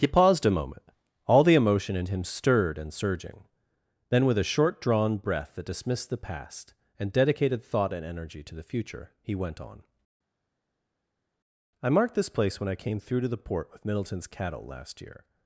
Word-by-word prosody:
He 145 Hz, -, +6 dB
paused 180 Hz, -6 st, +6 dB
a -, -, +6 dB
moment, 75 Hz, -7 st, -4 dB, 0.5 s
all 135 Hz, +4 st, +9 dB
the 170 Hz, -, +8 dB
emotion 105 Hz, -8 st, +4 dB
in 90 Hz, 0 st, -3 dB
him 95 Hz, -1 st, -4 dB
stirred 95 Hz, -, +2 dB
and 75 Hz, 0 st, -9 dB
surging. 95 Hz, -2 st, -5 dB, 0.7 s
Then, 125 Hz, +2 st, +4 dB
with 120 Hz, -5 st, +3 dB
a 95 Hz, -, 0 dB
short 155 Hz, +4 st, +2 dB
drawn 110 Hz, -3 st, +2 dB
breath 80 Hz, -9 st, -4 dB
that -, -, -11 dB
dismissed 125 Hz, -1 st, -4 dB
the -, -, -4 dB
past -, -, -11 dB, 0.2 s
and 100 Hz, 0 st, -5 dB
dedicated 130 Hz, -1 st, +2 dB
thought 100 Hz, -7 st, -1 dB
and 85 Hz, -, -7 dB
energy 80 Hz, -2 st, -11 dB
to -, -, -15 dB
the 80 Hz, +1 st, -13 dB
future, 115 Hz, +6 st, -8 dB
he 105 Hz, -, -5 dB
went 90 Hz, -5 st, -6 dB
on: -, -, -16 dB, 2.0 s
"I 125 Hz, -, -1 dB
marked 230 Hz, -, +3 dB
this 205 Hz, -3 st, +1 dB
place 100 Hz, -4 st, -1 dB
when 100 Hz, -, -4 dB
I 95 Hz, -, -5 dB
came 105 Hz, -, -4 dB
through 125 Hz, +5 st, -3 dB
to 130 Hz, -, -1 dB
the 120 Hz, -2 st, -5 dB
Port -, -, -6 dB
with -, -, -25 dB
Middleton's 100 Hz, -4 st, -4 dB
cattle, -, -, -8 dB
last -, -, -13 dB
year. -, -, -18 dB
105 Hz, 190 wpm, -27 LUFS, 90-125 Hz, 2.0 s, all